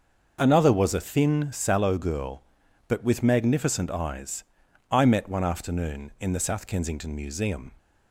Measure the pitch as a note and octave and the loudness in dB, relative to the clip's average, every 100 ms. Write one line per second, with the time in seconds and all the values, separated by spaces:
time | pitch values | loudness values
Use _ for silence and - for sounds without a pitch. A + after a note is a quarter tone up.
0 | _ _ _ - C3+ D3+ D#3 G2 F#2+ F#2 | _ _ _ 0 4 6 6 4 2 0
1 | - C#3+ D3 D3+ D3 - - G2+ G2+ F#2+ | -2 0 2 0 -2 -4 0 2 2 0
2 | F2+ D2+ C2 C2+ _ _ _ _ _ A2 | -2 -4 -6 -12 _ _ _ _ _ -2
3 | A#2 A#2 A#2 B2 A#2 B2+ - - F2 F2 | 0 2 4 4 2 0 -2 -2 -4 -4
4 | D#2+ C2+ C#2 - _ _ _ _ _ B2 | -4 -6 -12 -14 _ _ _ _ _ 4
5 | C3+ G#2+ - F#2+ F2+ F2 - F2 E2 C#2+ | 4 4 0 -2 -2 -4 -4 -4 -4 -6
6 | C#2+ - F#2+ F2+ - G#2 - F#2 E2 D2+ | -12 -8 -4 -2 -2 -4 -4 -4 -4 -6
7 | D#2+ D2 C#2+ D2+ G#2+ D2 B1+ - _ _ | -6 -8 -8 -4 -4 -4 -10 -20 _ _
8 | _ | _